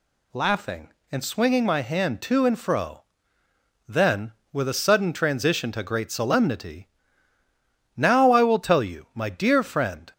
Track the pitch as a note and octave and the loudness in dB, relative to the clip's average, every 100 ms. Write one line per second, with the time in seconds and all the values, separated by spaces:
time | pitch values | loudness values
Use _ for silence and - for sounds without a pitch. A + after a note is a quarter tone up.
0 | _ _ _ B2 E3 G3+ - E2+ D2+ _ | _ _ _ -4 -2 -2 -4 -10 -14 _
1 | _ C3+ - - B3 B3+ A3 D3+ A#2 E3 | _ -8 -6 0 2 2 0 -2 -2 -2
2 | F#3 G#2 - C4 B3+ A3+ - C3 D#2+ D2+ | -2 -4 -2 2 2 0 -2 -2 -2 -10
3 | _ _ _ _ _ _ _ _ - A#2 | _ _ _ _ _ _ _ _ -4 2
4 | F#3 G2+ A2 _ _ C#3 C3+ B2+ - G#3 | 2 0 -6 _ _ -4 -4 -2 2 2
5 | F#3+ D3 D#3 C3+ D3 E3+ A#2+ A2 G2+ A2+ | 2 -2 -2 0 0 0 -4 -6 -4 -4
6 | A2 - A#2 A3+ G3+ G#2+ F2 D#2 - _ | -4 -4 0 2 2 0 -8 -16 -20 _
7 | _ _ _ _ _ _ _ _ _ - | _ _ _ _ _ _ _ _ _ -2
8 | D#3 B3 C4 A#3+ A#3 A3 - E3 G2+ D#2+ | 2 4 6 6 4 0 2 2 2 -8
9 | - A#2 G#2+ F#2 A3 C#4 - D#3 A2+ E2 | -14 -6 -6 -2 2 2 0 -2 -2 -4
10 | E2 | -16